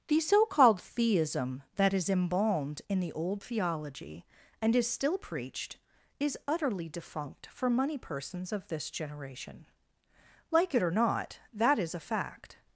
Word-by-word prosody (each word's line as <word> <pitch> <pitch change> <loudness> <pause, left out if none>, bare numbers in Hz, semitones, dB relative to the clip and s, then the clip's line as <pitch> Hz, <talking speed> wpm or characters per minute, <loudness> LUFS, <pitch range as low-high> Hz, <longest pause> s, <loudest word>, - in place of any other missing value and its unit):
The 305 0 +4
so 405 +7 +6
called 245 - +7
theism 155 - 0
that 195 -1 +4
is 190 -1 +1
embalmed 180 -5 +1
in 195 -1 +1
the 175 -3 -3
old 185 +6 -3
theology 150 - -4 0.4
and 225 +2 +3
is 240 -2 +4
still 280 +8 0
preached 390 - -7 0.4
is 290 0 0
utterly 270 - -1
defunct 150 -3 -9
for 255 - -2
money 265 +5 +1
persons 180 - -7
of 205 -3 -4
this 155 -2 -5
generation. 145 -4 -8 0.9
Like 330 -2 +4
it 245 - +4
or 170 - +1
not, 225 +5 0
that 235 +6 +4
is 175 -3 -2
a - - -5
fact. - - -5
195 Hz, 150 wpm, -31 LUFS, 160-245 Hz, 0.9 s, called